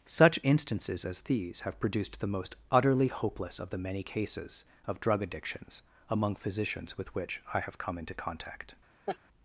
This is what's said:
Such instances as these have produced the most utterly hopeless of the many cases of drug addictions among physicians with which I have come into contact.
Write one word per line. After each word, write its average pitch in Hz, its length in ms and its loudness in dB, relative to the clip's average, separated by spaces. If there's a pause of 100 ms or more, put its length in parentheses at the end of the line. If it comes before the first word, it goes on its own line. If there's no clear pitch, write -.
Such - 360 8
instances 110 640 2
as 92 160 -4
these 92 400 -2
have - 180 -4
produced 104 400 -2
the 107 80 -2
most 98 280 -4 (160)
utterly 131 360 6
hopeless - 520 -2
of 98 100 -6
the 101 80 -4
many 95 240 -4
cases - 640 -4 (220)
of 95 120 -4
drug 104 220 2
addictions - 640 -8 (260)
among 104 280 2
physicians 95 600 -4
with - 160 -8
which - 280 -4 (120)
I 101 60 0
have - 180 -6
come 87 220 -6
into 80 160 -8
contact. - 600 -8 (680)